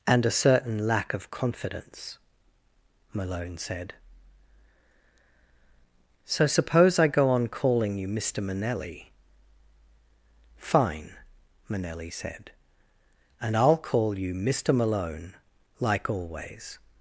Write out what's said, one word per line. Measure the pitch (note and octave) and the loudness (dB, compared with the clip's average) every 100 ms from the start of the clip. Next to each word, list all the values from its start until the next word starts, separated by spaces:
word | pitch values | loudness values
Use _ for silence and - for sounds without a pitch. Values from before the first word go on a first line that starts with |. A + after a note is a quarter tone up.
| - | 4
"And | B2 | 4
a | A#2 | 4
certain | - C#3+ B2+ A#2+ G#2+ G#2+ | 4 4 4 2 -2 0
lack | A2 - | 0 0
of | G2+ - | -8 -8
confidence," | - B2+ - - F2 - - - - _ _ _ _ _ _ _ _ _ | -4 -4 -4 -8 -8 -14 -18 -18 -18 _ _ _ _ _ _ _ _ _
Malone | G#2 F#2 F2+ F2 E2+ | -8 -6 -6 -6 -10
said. | - F2 F#2 - - - - _ _ _ _ _ _ _ _ _ _ _ _ _ _ _ _ _ _ _ | -8 -8 -10 -16 -20 -20 -20 _ _ _ _ _ _ _ _ _ _ _ _ _ _ _ _ _ _ _
"So | - - D3+ | -10 0 2
suppose | - - E3 F#3 F3 | 2 2 6 6 6
I | D#3+ | 2
go | C#3+ C3+ | 4 4
on | B2 A#2+ | 4 0
calling | - C3+ A#2+ G#2 G2+ | 0 2 2 0 -2
you | F#2+ | -4
Mister | G#2+ - - | -4 -4 -4
Manelli?" | G2 F#2+ G#2+ A2 - - - _ _ _ _ _ _ _ _ _ _ _ _ _ _ - | -4 -4 -4 -4 -8 -12 -18 _ _ _ _ _ _ _ _ _ _ _ _ _ _ -20
"Fine," | - D#3 G#2+ D2 - - - - _ _ - | 2 2 2 -2 -12 -20 -20 -20 _ _ -8
Manelli | G#2 F2 E2 E2 | -6 -4 -8 -10
said. | - E2 D#2+ - - _ _ _ _ _ _ _ _ | -8 -10 -10 -20 -20 _ _ _ _ _ _ _ _
"And | A2+ A2 | -2 4
I'll | C3 D#3+ | 6 4
call | - A#2+ A2 G2+ | 2 0 0 -2
you | F#2 | -4
Mister | F#2 G#2+ C3+ - | -2 -2 0 2
Malone, | C3 A2+ G#2+ E2+ D#2+ E2 - _ _ _ _ | 2 2 0 -4 -8 -14 -18 _ _ _ _
like | A#2+ G2+ - | 0 0 -2
always." | G2+ E2+ D#2 - - - - _ _ | -6 -6 -10 -12 -14 -16 -18 _ _